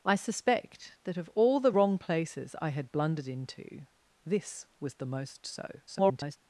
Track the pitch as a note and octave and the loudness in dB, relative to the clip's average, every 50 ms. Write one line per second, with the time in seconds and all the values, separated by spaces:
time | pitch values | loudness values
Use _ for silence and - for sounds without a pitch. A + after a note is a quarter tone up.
0 | _ G3 G3 G3 - - G#3+ - _ - B3 - - - - - - - - _ | _ 2 2 2 2 -4 -6 0 _ 2 2 2 -2 -10 -20 -20 -20 -20 -20 _
1 | _ F#3 F3 F3+ E3 - _ G#3+ A3+ B3 C4+ C#4 B3+ B3+ F#3+ G3+ G3+ G3 G3 F3+ | _ -6 -6 -6 -8 -2 _ 4 6 6 6 6 4 4 6 6 4 4 4 0
2 | - - E3+ E3 E3 - - C3+ C3 C3 - - - D#3 C3+ D3 C3+ B2 - D3+ | 0 0 0 0 0 -2 -6 -12 -12 -10 -8 -6 -4 -4 -2 -4 -6 -2 -2 0
3 | D3+ D#3 D#3+ D3+ C#3 C3 B2+ B2+ C3 - - - - - - - C#3+ _ _ _ | 0 0 0 -2 -4 -8 -8 -8 -8 -10 -12 -16 -16 -16 -16 -16 -18 _ _ _
4 | _ _ _ _ _ D#3 G3 G3+ - - - - - _ _ _ D3+ C3+ - _ | _ _ _ _ _ -2 -2 -2 -2 -6 -16 -16 -18 _ _ _ -10 -10 -8 _
5 | C3 B2+ C3+ C3+ C3+ - - - - - - - - - - C#3+ _ - - - | -6 -6 -4 -6 -6 -8 -12 -16 -14 -14 -12 -10 -12 -12 -12 -14 _ -12 0 4
6 | G3 G3 C3 - C#3+ D3 - _ _ | 4 4 4 2 -6 -8 -10 _ _